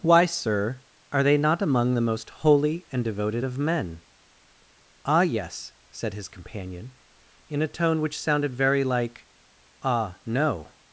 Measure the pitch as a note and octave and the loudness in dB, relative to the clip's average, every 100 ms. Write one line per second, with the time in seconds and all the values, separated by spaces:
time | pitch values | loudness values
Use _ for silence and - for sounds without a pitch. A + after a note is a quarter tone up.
0 | D#3+ E3+ F3+ - A2+ G#2 G#2 C3 _ _ | 6 6 6 -2 -2 0 0 -4 _ _
1 | _ C#3+ C#3 D3 D3+ E3 F#3 B2+ B2 B2 | _ 0 4 4 2 0 2 2 2 2
2 | A#2 A2+ - - D#3 D3 D3+ E3 - B2+ | 0 -2 -6 0 4 4 4 -2 -6 -4
3 | A2+ G2+ G#2 A2+ C3 B2+ D3 E3 F2+ E2 | -2 -2 -2 -2 -4 -2 -2 -2 -4 -10
4 | _ _ _ _ _ _ _ _ _ _ | _ _ _ _ _ _ _ _ _ _
5 | - D#3 F3+ A2+ E2+ - - _ _ - | 0 0 2 -2 -6 -12 -16 _ _ -8
6 | A2+ G2+ G2 - - G#2+ F#2 F2+ A#2+ B2+ | -6 -6 -12 -16 -12 -10 -10 -10 -14 -20
7 | _ _ _ _ _ C#3+ D#3 - E3 D#3+ | _ _ _ _ _ -4 -4 0 0 0
8 | D3+ - - D3 C#3+ B2 C3+ C#3 C3 B2 | -2 -4 -2 0 0 0 2 2 2 0
9 | A#2+ - _ _ _ _ _ _ C3+ A#2+ | -2 -6 _ _ _ _ _ _ -2 0
10 | G2+ F2 - A#2+ D3+ F2+ D2+ _ _ | -2 -6 -4 0 0 -2 -8 _ _